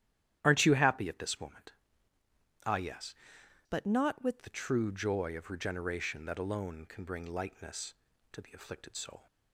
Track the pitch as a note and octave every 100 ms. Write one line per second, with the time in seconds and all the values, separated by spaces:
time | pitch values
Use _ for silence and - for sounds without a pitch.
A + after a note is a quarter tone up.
0 | _ _ _ _ D3 C#3+ D#3+ C3+ C#3+ -
1 | F#2 - - - D2+ - - _ _ _
2 | _ _ _ _ _ _ A2 G2 F2 -
3 | - - - - - - _ E3 G3 A#3
4 | C#4+ - B3+ A#3+ - - - B2 A2 G2
5 | G#2 G2 E2+ D#2+ - F2 G2+ F2+ F2 F2
6 | - D#2 D#2+ E2+ F#2 G#2 F#2+ D#2+ D#2 -
7 | F2+ F2 E2+ F2 F#2+ - D#2+ - - -
8 | _ _ _ - - F#2 - - - -
9 | - - _ _ _